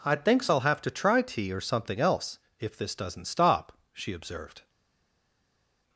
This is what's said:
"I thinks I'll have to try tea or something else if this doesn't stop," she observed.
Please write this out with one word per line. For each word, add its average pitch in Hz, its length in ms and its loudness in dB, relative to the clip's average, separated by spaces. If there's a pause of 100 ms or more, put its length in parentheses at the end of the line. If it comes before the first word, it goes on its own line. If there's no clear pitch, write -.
"I 147 120 2
thinks 240 340 2
I'll 147 140 4
have 143 220 2
to - 80 -2
try 220 300 2
tea 104 300 -4
or 95 100 -4
something 110 380 -2
else 147 400 0 (200)
if - 180 -6
this - 180 -6
doesn't 87 300 -8
stop," - 520 2 (160)
she - 200 -8
observed. 82 500 -12 (1300)